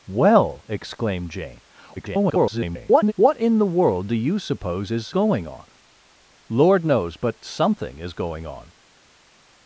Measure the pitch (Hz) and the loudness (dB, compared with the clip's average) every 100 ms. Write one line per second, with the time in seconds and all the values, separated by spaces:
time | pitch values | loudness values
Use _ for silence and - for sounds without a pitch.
0 | - 98 180 220 90 65 - 104 - - | -6 2 4 4 2 -4 -8 -8 -8 -4
1 | 113 90 87 90 73 - _ - - 95 | -2 -2 -6 -8 -10 -14 _ -20 -16 -14
2 | - 139 196 180 120 113 - 87 - 262 | -6 -2 0 2 0 0 -6 -6 2 4
3 | 208 - 240 - 226 220 202 170 160 90 | 4 4 4 4 0 2 2 2 2 2
4 | 98 117 123 202 - - 95 87 101 117 | -2 -2 0 -2 -4 -6 -4 -4 -4 -6
5 | 110 185 214 135 82 64 - _ _ _ | -2 0 2 0 -4 -14 -20 _ _ _
6 | _ _ _ _ _ 113 170 190 160 123 | _ _ _ _ _ 4 4 4 4 2
7 | 85 - 120 - - - 175 208 67 69 | 0 -2 -4 -4 -14 -2 0 0 -6 -10
8 | 87 - 87 80 80 65 58 _ _ _ | -12 -6 -6 -6 -10 -14 -18 _ _ _
9 | _ _ _ _ _ _ | _ _ _ _ _ _